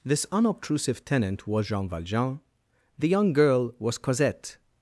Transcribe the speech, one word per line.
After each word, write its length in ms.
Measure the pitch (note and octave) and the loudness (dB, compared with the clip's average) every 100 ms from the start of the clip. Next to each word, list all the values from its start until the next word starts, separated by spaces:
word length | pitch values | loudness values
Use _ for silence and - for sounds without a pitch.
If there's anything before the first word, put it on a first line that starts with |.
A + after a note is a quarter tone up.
This 220 | C3 C#3+ - | -2 -2 0
unobtrusive 720 | G3 A3+ - - D3+ - A#2+ | 0 0 0 -4 -2 -2 -6
tenant 420 | - C3+ G2 G2 - | -2 -2 0 -4 -2
was 200 | G#2+ | -2
Jean 260 | G#2 G2+ F#2+ | -2 -4 -4
Valjean, 500 | E2+ E2+ A2 B2+ C3+ _ _ _ _ _ - | -6 -4 -2 -2 -4 _ _ _ _ _ -4
the 80 | D#3 | 0
young 260 | G3 G#3 | 2 4
girl 400 | C#3+ D3 B2+ A#2+ - | 4 4 4 0 -2
was 180 | A2 - | -4 -2
Cosette. 600 | - B2+ C3+ - - - _ _ | -4 0 0 0 -14 -20 _ _